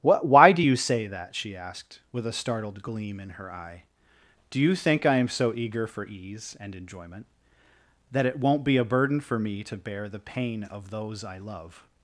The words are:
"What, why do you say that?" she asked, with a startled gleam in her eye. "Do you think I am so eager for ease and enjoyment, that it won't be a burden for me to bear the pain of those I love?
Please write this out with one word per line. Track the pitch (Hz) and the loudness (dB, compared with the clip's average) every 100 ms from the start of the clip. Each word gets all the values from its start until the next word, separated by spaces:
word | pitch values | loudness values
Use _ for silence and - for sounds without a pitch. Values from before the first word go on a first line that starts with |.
"What, | 147 196 | 4 4
why | 165 139 170 | 8 10 10
do | 175 | 10
you | 151 123 | 4 4
say | - 120 104 | 2 -2 -2
that?" | 95 87 - | -8 -10 -10
she | 107 95 | -10 -10
asked, | 90 87 - - _ | -12 -14 -18 -20 _
with | 123 117 | -8 -6
a | |
startled | 113 - 113 107 101 | -6 -4 -4 -6 -10
gleam | 107 110 104 98 | -10 -8 -8 -8
in | 98 | -12
her | 95 95 | -14 -14
eye. | 90 85 87 _ _ _ _ _ _ _ | -12 -14 -16 _ _ _ _ _ _ _
"Do | 131 | 2
you | 151 | 2
think | 185 165 151 147 | 4 2 2 4
I | 131 | 4
am | 123 | 2
so | - 120 | 0 0
eager | 117 117 113 110 | 0 -4 -4 -6
for | - 101 | -6 -12
ease | 101 92 107 - - | -12 -14 -14 -14 -12
and | 101 | -12
enjoyment, | 95 90 95 85 92 - _ _ _ _ _ _ _ _ | -12 -14 -16 -16 -18 -20 _ _ _ _ _ _ _ _
that | 127 127 | 0 0
it | 143 | 0
won't | 135 143 | 2 2
be | 135 131 | 4 2
a | |
burden | 110 127 139 147 | 4 2 2 0
for | - 117 | -2 -4
me | 107 101 | -2 -6
to | 104 104 | -8 -10
bear | 107 101 104 | -8 -10 -10
the | 101 | -12
pain | - - 123 113 | -10 -6 -6 -6
of | 101 104 95 | -10 -14 -10
those | 107 107 107 | -10 -8 -10
I | 107 92 | -12 -14
love? | 101 95 80 - _ _ | -14 -14 -16 -20 _ _